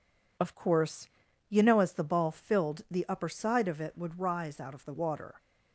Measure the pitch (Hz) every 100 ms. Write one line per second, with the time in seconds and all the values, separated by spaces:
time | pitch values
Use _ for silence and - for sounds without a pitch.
0 | _ _ _ _ 175 - 190 160 156 -
1 | - _ _ _ _ 202 220 220 180 -
2 | 151 175 160 - - 208 151 160 - 180
3 | 175 190 165 - 220 247 190 151 156 -
4 | 170 170 185 175 160 143 135 139 - 147
5 | 165 143 - - _ _ _